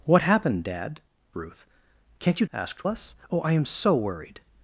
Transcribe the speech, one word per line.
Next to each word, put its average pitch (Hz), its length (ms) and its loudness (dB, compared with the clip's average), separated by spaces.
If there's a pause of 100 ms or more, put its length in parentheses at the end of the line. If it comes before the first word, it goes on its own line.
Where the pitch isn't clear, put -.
"What 170 180 6
happened, 160 400 2
Dad?" 92 380 -8 (340)
Ruth. 82 300 -12 (540)
"Can't 175 200 0
you 220 120 4
asked 107 360 -6
us? - 280 -6 (160)
Oh, 170 100 0
I 160 120 2
am 156 120 4
so - 300 2
worried!" 104 460 -4 (220)